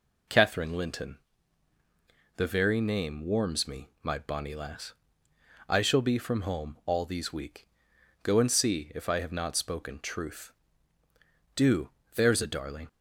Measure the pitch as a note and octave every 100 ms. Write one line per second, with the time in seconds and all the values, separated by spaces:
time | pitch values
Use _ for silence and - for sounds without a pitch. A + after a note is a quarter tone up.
0 | _ _ _ - G#2+ - E2 F2 F2 -
1 | - C2+ _ _ _ _ _ _ _ _
2 | _ _ _ - F2+ F#2+ G2 A2 A2 G#2
3 | D#2+ D2+ D#2+ A2 G2+ D2+ - C2+ C#2 _
4 | E2 C#2+ - D2 C#2+ D2+ D2 D2+ - _
5 | _ _ _ _ _ - - G2 G#2+ C#3
6 | B2 B2 - A#2 F#2 F2 D2+ D#2+ - F2
7 | F2 F2+ D#2+ D#2+ C2+ - _ _ _ _
8 | _ _ - G#2 B2 - A#2+ E2+ D2+ -
9 | - F2 E2+ E2+ E2+ - - E2 - C#2
10 | - - D#2+ - - _ _ _ _ _
11 | _ _ _ _ _ - C3+ A#2 - _
12 | _ - A#2 G#2+ E2 D2 C#2 D2 D#2 _